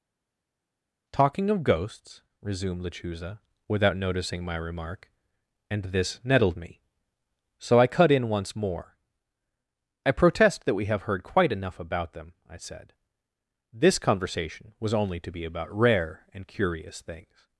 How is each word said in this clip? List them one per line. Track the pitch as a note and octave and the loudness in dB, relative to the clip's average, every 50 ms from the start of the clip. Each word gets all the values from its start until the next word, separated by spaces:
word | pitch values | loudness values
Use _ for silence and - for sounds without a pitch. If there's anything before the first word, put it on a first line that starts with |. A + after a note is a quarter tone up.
| _ _ _ _ _ _ _ _ _ _ _ _ _ _ _ _ _ _ _ _ _ _ | _ _ _ _ _ _ _ _ _ _ _ _ _ _ _ _ _ _ _ _ _ _
"Talking | - - C#3 C#3 - - G3 G3+ | 2 2 2 2 2 0 0 0
of | G#3+ F#3+ C#3+ | 0 0 2
ghosts" | A#2+ F#2 D#2+ F2+ A2 - - _ - - - _ _ _ _ | 2 2 2 0 -6 -8 -16 _ -20 -20 -20 _ _ _ _
resumed | - G2+ G2 F2+ G2 F#2+ F2+ F2 F2+ | -8 -6 -6 -4 -4 -4 -4 -4 -6
Lechuza, | F2 - - - F2 E2 E2 F2 E2+ G#2 - _ _ _ _ _ | -8 -10 -8 -10 -10 -8 -8 -10 -12 -14 -14 _ _ _ _ _
without | - G#2+ G2+ G2+ G2+ E2+ | -4 0 4 4 2 2
noticing | F#2+ F#2+ F#2 F2+ F#2 F2+ - - F2 F2 | 2 -2 -2 -2 -2 -4 -4 -8 -6 -6
my | E2+ E2+ | -6 -6
remark, | E2 E2 E2 E2+ E2+ D#2+ D#2+ F#2 _ - _ _ _ _ _ _ _ _ _ _ _ _ _ | -6 -6 -6 -8 -8 -8 -10 -10 _ -16 _ _ _ _ _ _ _ _ _ _ _ _ _
and | G#2+ G#2+ G2 | -6 -6 -4
this | F#2+ F#2+ F#2+ F2+ - - - - | -2 0 0 0 0 -4 -10 -2
nettled | B2+ C3+ B2+ A2+ F#2 E2 | 2 4 4 4 4 2
me; | F2 E2 - - _ _ _ _ _ _ _ _ _ _ _ _ _ _ _ _ _ | -2 -12 -16 -20 _ _ _ _ _ _ _ _ _ _ _ _ _ _ _ _ _
so | - - A#2+ | 0 4 6
I | A#2 B2 | 6 6
cut | B2 - - F3 D3+ | 6 6 4 6 6
in | C#3+ C3 B2 | 6 4 2
once | A2+ G#2 G2+ G2 - - | 0 -2 -2 -2 -4 -6
more: | A2 G#2+ F#2+ F2 E2 - _ _ _ _ _ _ _ _ _ _ _ _ _ _ _ _ _ _ _ _ _ _ _ _ | -4 -4 -4 -4 -6 -10 _ _ _ _ _ _ _ _ _ _ _ _ _ _ _ _ _ _ _ _ _ _ _ _
"I | C#3 | -2
protest | C3+ - F3+ E3+ - - A3 G3+ - - _ | 2 6 4 4 6 6 4 4 4 0 _
that | C#3 A2 | -2 -2
we | F#2+ G#2+ | 0 0
have | G2 G#2+ G2+ - | 0 -2 -2 0
heard | - G2+ F2+ | -4 -4 -4
quite | - - - F#3 F#3 D3 | -4 0 2 2 2 2
enough | A2 G2 F#2+ F#2 - | 0 -4 -6 -8 -8
about | - F2+ D#2+ F2+ F2 E2+ D#2+ - | -10 -8 -6 -4 -6 -6 -6 -10
them," | D#2+ D#2+ E2 _ _ _ - | -16 -16 -18 _ _ _ -20
I | E2 | -20
said. | F2 - - - - - _ _ _ _ _ _ _ _ _ _ _ _ _ _ _ _ _ | -18 -16 -16 -16 -16 -18 _ _ _ _ _ _ _ _ _ _ _ _ _ _ _ _ _
"This | - A2+ C#3 F#3 F#3+ - | -4 2 4 4 4 4
conversation | - - G#2+ F#2 F#2 - - F#2 E2 D#2+ - - - - _ _ | 0 0 0 0 -2 -6 -4 -6 -6 -6 -10 -16 -20 -20 _ _
was | A2+ G#2 A2 | -4 -2 0
only | G#2+ G#2 F#2+ F2 F2 | 0 0 -2 -4 -8
to | - F#2+ | -8 -10
be | E2+ E2+ E2 | -10 -8 -10
about | E2 D#2+ E2+ F2 F2 | -8 -8 -8 -10 -8
rare | F2+ G#2 A#2 A#2+ A2 F#2 E2 D#2 - - _ _ _ | 0 2 4 4 4 4 0 -4 -8 -18 _ _ _
and | G2 G2+ | -18 -18
curious | - - - G#2 F2+ E2+ D#2+ D#2+ - - - | -14 -4 -2 0 0 -2 -4 -10 -14 -18 -16
things. | _ - E2 D#2+ - _ _ _ _ _ _ | _ -16 -16 -16 -18 _ _ _ _ _ _